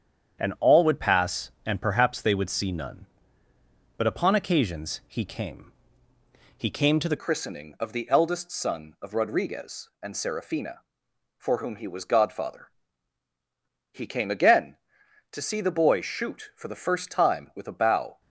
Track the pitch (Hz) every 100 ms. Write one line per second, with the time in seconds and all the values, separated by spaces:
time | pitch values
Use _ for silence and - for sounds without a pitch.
0 | _ _ _ _ 101 - 117 151 160 143
1 | - 92 90 - - _ - 101 110 101
2 | 123 - 110 101 95 - 98 85 65 50
3 | 95 _ _ _ _ _ _ _ _ -
4 | 110 - 175 208 - 170 104 80 78 -
5 | _ - 101 - 95 67 - _ _ _
6 | _ _ _ _ _ _ 110 - 147 156
7 | 160 156 - 156 120 80 78 - 110 120
8 | 117 139 165 175 - - 107 82 78 _
9 | 95 107 107 139 208 - - - - _
10 | 104 98 101 80 - 156 85 - _ _
11 | _ _ _ _ - 120 127 104 104 90
12 | - 117 107 - 69 - - _ _ _
13 | _ _ _ _ _ _ _ _ _ -
14 | 117 127 101 104 202 233 73 - _ _
15 | _ _ _ - - 214 185 165 160 98
16 | - - 233 - - _ - - - 180
17 | - - 156 80 69 - 104 95 113 92
18 | 60 - _